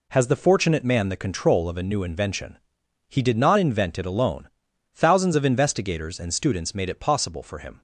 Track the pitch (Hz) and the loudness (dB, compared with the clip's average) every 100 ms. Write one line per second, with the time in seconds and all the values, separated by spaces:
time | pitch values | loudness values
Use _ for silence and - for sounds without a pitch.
0 | _ 135 123 139 175 190 170 151 123 123 | _ 0 2 2 4 4 4 0 2 0
1 | 98 92 101 90 170 104 85 87 92 104 | 0 -4 -6 -2 2 2 0 -4 -4 -4
2 | 90 82 101 92 60 - _ _ _ _ | -4 -2 -4 -4 -10 -18 _ _ _ _
3 | _ 139 123 113 147 208 170 107 92 95 | _ 0 0 4 4 4 2 0 -2 -4
4 | 90 98 123 71 - _ _ _ _ - | -4 -2 -2 -2 -12 _ _ _ _ 0
5 | 160 190 185 156 139 123 143 - 95 82 | 4 4 4 2 2 2 0 -2 -4 -6
6 | 80 85 87 - 156 92 82 98 90 82 | -6 -8 -6 -2 0 -2 -4 -6 -6 -4
7 | - 143 - 73 - 73 69 62 | -2 -2 -2 -8 -12 -14 -14 -16